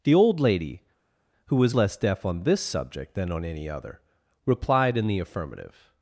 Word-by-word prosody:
The 145 +2 +6
old 210 -1 +6
lady, 95 - +1 0.6
who - - 0
was 125 -1 +4
less 105 -5 +2
deaf 95 +1 -1
on 90 -2 -4
this - - +3
subject 65 - -5
than 90 -3 -4
on 85 0 -5
any 80 -2 -8
other, 75 -3 -11 0.4
replied 130 0 +3
in 110 -1 0
the 100 -3 -1
affirmative. 90 - -10
100 Hz, 180 wpm, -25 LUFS, 85-130 Hz, 0.6 s, The